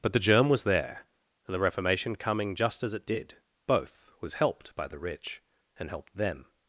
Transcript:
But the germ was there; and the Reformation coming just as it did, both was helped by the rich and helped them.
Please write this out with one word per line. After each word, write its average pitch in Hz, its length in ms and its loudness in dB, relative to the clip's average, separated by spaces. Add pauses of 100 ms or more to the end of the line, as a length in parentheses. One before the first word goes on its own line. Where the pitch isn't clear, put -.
But - 120 0
the 123 60 4
germ 110 300 6
was 135 140 4
there; 80 420 0 (400)
and 95 80 -6
the 92 60 -2
Reformation 95 560 0
coming 104 400 -2
just 113 260 -2
as 110 120 -4
it 107 120 -10
did, - 300 -6 (320)
both - 520 -2
was - 160 -10
helped - 400 -2
by 76 140 -8
the 73 120 -12
rich 80 420 -8 (360)
and 78 120 -8
helped 82 260 -12
them. 87 300 -2 (240)